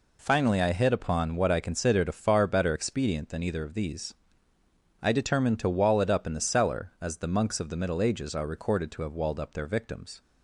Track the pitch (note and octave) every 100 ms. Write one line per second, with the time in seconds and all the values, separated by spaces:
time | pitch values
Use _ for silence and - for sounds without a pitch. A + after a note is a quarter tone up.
0 | _ _ - C#3+ C3 G2 F2 F2+ B2+ A#2+
1 | - E2+ D#2+ E2 F#2 E2+ F2 E2+ B2+ G2+
2 | D#2+ - - G#2+ G2 F#2+ F2 D#2 - -
3 | B2+ D#2 D2+ E2 F2 D#2+ D2+ G2+ F#2 D2
4 | - - _ _ _ _ _ _ _ _
5 | G#2 A#2 C3 C#3+ B2+ G#2+ G2 F2+ G#2 G#2+
6 | G2 F#2+ - D#2 - B2 G2+ B1+ - _
7 | F2 D#2+ E2+ G2 A2 - D#2 E2 F#2 E2
8 | A2+ G2+ D2+ D#2+ D2+ D#2 - G#2 D#2 -
9 | D#2 D#2+ D#2 D#2 D2 - D2+ A2 - -
10 | - - _ _